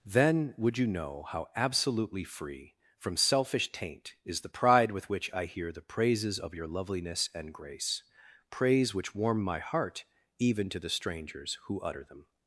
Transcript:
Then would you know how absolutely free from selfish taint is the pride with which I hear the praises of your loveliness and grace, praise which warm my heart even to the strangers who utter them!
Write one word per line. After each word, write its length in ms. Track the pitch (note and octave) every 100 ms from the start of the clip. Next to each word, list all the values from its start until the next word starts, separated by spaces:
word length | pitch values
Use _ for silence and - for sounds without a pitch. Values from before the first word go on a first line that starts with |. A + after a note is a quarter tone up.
Then 500 | G#2 A2 D3+ D#3+ D3+ -
would 220 | A2+ A#2
you 80 | A#2+
know 360 | F#2 D2+ C#2+ -
how 180 | E2+ -
absolutely 680 | - B2+ C3 C#3+ A2+ G#2+ F#2+
free 500 | E2+ - D2 C2+ C#2+ _ _ _
from 200 | G#2 F2+
selfish 540 | - C#3 C3 B2 -
taint 440 | - F2 - - -
is 160 | - E2+
the 80 | -
pride 440 | - B2 B2 A2+
with 180 | G2 -
which 220 | G2 -
I 120 | F#2 F2
hear 260 | - E2+
the 100 | D#2+
praises 580 | - - A#2 A2 G#2+ G2
of 160 | F2
your 140 | E2 D#2+
loveliness 640 | F2 F#2+ F#2+ E2+ E2 -
and 180 | E2+ D#2
grace, 520 | D#2 D2 C#2 - - _ - - - _
praise 420 | - B2+ C3 B2
which 220 | F#2+ - G2
warm 260 | A2 A2
my 160 | G2 D#2+
heart 460 | - E3 G2+ - - _ _ _
even 320 | B2 G#2+ G2
to 80 | F#2
the 120 | E2+
strangers 680 | - G2+ E2 D2+ D2+ C#2+ -
who 160 | - G2+
utter 240 | E2+ C#2+
them! 240 | C2+ C#2 - _